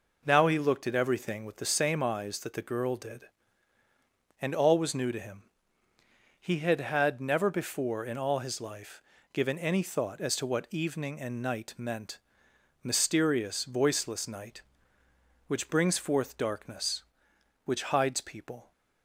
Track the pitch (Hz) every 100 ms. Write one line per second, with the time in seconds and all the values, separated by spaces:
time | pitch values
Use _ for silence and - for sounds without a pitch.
0 | _ _ 143 147 160 156 143 131 127 123
1 | 127 123 - 107 110 - - - 151 160
2 | 123 107 104 101 113 - - 120 127 123
3 | 113 117 - _ _ _ _ _ _ _
4 | _ _ _ _ 135 160 147 165 156 135
5 | 127 113 104 98 _ _ _ _ _ _
6 | _ _ _ _ - 170 165 151 123 147
7 | 147 127 131 151 202 180 - - 123 110
8 | 120 123 135 139 127 - 110 104 104 -
9 | _ _ _ - 131 156 165 190 175 -
10 | 104 110 147 - 127 120 - 156 165 156
11 | 143 151 127 120 127 117 107 - 120 113
12 | 107 - _ _ _ _ _ _ 131 -
13 | - 160 160 135 101 - - 123 143 143
14 | - 107 - 104 107 - _ _ _ _
15 | _ _ _ _ _ 139 - 156 180 175
16 | - 143 123 - 117 104 - 101 - -
17 | _ _ _ _ _ _ - 123 - 143
18 | 135 127 - 113 - 123 - _ _ _